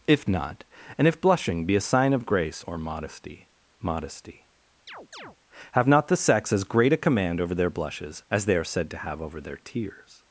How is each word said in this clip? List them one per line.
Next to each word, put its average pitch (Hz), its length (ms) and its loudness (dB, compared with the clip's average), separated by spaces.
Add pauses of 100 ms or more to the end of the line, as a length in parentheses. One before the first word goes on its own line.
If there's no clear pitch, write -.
If 147 200 4
not; 82 360 -2 (340)
and 143 100 4
if 160 140 0
blushing 113 440 2
be 98 100 2
a 101 60 4
sign 131 300 4
of 123 140 0
grace 82 380 -2
or 87 160 -10
modesty 78 720 -12 (320)
modesty; - 680 -8 (1200)
have 123 160 4
not 143 200 6
the 180 80 2
sex 110 360 2
as 98 120 0
great 120 300 4
a 156 40 2
command 92 420 0
over 87 140 0
their 87 160 0
blushes 78 600 -8
as 104 160 -2
they 101 100 4
are 82 80 0
said 82 280 -4
to 82 60 -10
have 78 240 -10
over 78 180 -10
their 71 180 -12
tears? - 640 -12 (100)